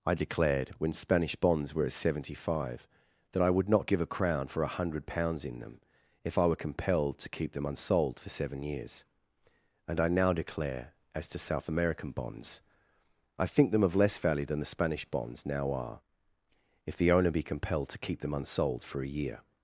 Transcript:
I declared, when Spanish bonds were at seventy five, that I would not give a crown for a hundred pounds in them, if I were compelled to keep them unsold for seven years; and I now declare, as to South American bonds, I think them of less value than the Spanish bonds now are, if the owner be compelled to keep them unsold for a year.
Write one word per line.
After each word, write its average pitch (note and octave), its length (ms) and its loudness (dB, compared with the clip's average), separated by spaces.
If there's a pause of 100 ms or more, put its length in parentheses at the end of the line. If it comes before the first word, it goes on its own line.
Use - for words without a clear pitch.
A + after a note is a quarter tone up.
I F2 120 2
declared, D2+ 640 0
when D#2+ 140 0
Spanish E2+ 420 0
bonds D#2 400 2
were D#2 100 2
at C2 60 -2
seventy D2+ 420 0
five, C#2+ 540 -4 (460)
that F#2 100 2
I F2+ 80 6
would F#2+ 180 2
not G#2+ 160 4
give F2+ 160 2
a D#2+ 60 0
crown D#2 400 0
for D#2+ 160 -2
a D2 100 -2
hundred D#2+ 320 -4
pounds E2 400 -2
in A#1+ 140 -8
them, A1 200 -14 (440)
if - 140 -2
I F2+ 100 4
were E2 180 0
compelled D2+ 540 0
to - 100 -10
keep - 220 -6
them C#2+ 160 -4
unsold C#2+ 520 0
for - 120 -12
seven C#2 320 -6
years; C#2+ 420 -6 (840)
and E2 140 -2
I E2 80 4
now F#2 240 4
declare, D2 640 -4 (200)
as D#2 140 -6
to - 100 -6
South - 300 0
American D#2+ 440 -2
bonds, A1+ 500 -6 (760)
I F2+ 80 2
think A#2 260 4
them G#2+ 120 6
of F2 100 4
less G2+ 220 6
value C#2+ 300 0
than D2+ 140 -2
the - 140 -2
Spanish D#2+ 300 0
bonds A#1+ 400 -6
now C#2+ 260 -2
are, B1 300 -6 (880)
if D2+ 100 -8
the F2 160 6
owner F2+ 180 6
be D#2 120 0
compelled D2 480 -4
to - 80 -8
keep - 220 -6
them D2 140 -4
unsold C#2 520 -2
for C#2 160 -6
a C2+ 60 -6
year. C#2 340 -4 (220)